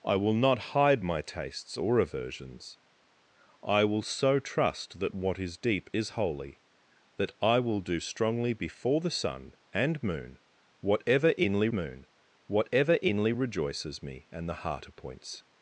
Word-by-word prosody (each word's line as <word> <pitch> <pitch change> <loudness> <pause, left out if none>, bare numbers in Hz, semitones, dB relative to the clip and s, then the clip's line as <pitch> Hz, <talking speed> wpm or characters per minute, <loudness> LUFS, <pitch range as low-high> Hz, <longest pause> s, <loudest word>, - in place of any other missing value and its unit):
I - - +2
will 105 +3 +2
not 125 -1 +3
hide 140 -5 +5
my 85 -4 -2
tastes - - -8
or - - +2
aversions. 65 0 -5 0.8
I 105 +1 +4
will 105 +1 +2
so 135 +5 +2
trust - - -2
that - - -2
what 95 -1 -2
is 90 -2 -6
deep 105 -6 -1
is 105 0 -1
holy, 70 -8 -4 0.6
that - - -1
I 120 +2 +5
will 110 -5 -1
do 85 -2 -2
strongly 120 +4 -1
before 120 - -1
the 175 - -1
sun 65 - -4 0.2
and 150 +4 +1
moon 70 - -5 0.4
whatever 135 +10 +4
inly 100 +2 +3
moon 75 - -5 0.4
whatever 110 - +3
inly 105 +2 +2
rejoices 120 - -3
me 65 -3 -12
and 85 +1 -8
the 85 - -7
heart - - -5
appoints. 65 - -13
105 Hz, 150 wpm, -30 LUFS, 85-120 Hz, 0.8 s, hide